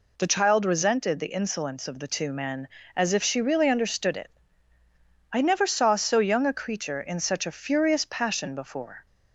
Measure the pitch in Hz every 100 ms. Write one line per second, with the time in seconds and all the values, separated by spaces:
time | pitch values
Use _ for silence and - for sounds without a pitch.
0 | _ - 180 190 202 214 202 170 190 247
1 | 196 156 151 185 196 - 147 131 - 131
2 | 143 - 147 139 135 135 135 - - -
3 | 180 202 - 247 233 320 302 240 220 -
4 | 185 98 - _ _ _ _ _ _ _
5 | _ _ _ 240 302 381 392 - 233 208
6 | - 233 196 226 277 262 - 214 - 143
7 | - 175 - 190 175 - - 294 311 302
8 | - - 233 - 139 135 131 139 113 98
9 | _ _ _